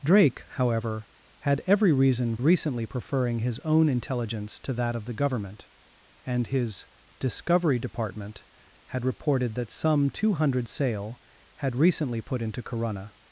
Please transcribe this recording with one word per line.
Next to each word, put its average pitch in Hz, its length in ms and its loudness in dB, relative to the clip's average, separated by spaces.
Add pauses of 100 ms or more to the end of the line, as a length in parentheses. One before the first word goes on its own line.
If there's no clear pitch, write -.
Drake, 165 400 4 (120)
however, 113 520 -2 (320)
had 143 280 0
every 196 240 4
reason 123 500 4
recently 131 440 2
preferring 120 560 -2
his 117 200 -2
own 156 280 4
intelligence 113 720 -2
to 135 120 -6
that 120 240 -2
of 107 80 -6
the 120 80 -8
Government, 107 540 -4 (580)
and 123 220 0
his 123 400 -2 (320)
"discovery" 160 600 0
department 107 680 -6 (420)
had 120 180 -6
reported 127 500 0
that 120 160 -4
some 147 400 2
two 214 240 0
hundred 131 340 0
sail 113 520 -4 (360)
had 127 200 -4
recently 135 440 2
put 120 220 -4
into 113 200 -4
Corunna. 107 500 -6 (180)